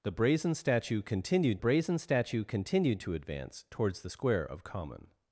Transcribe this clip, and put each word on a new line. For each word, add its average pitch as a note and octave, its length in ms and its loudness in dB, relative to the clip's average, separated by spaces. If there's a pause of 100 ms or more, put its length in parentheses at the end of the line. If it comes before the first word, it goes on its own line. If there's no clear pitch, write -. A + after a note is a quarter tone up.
The G#2 80 -2
brazen D#3 440 2
statue A2+ 480 0
continued A#2 580 2
brazen D#3 420 2
statue A#2+ 460 0
continued A#2+ 560 0
to F2+ 140 -4
advance C#2+ 560 -8
towards G2+ 320 -2
the F2+ 80 -10
square G#2 360 0
of C2+ 200 -10
Khamon. B1+ 420 -10 (260)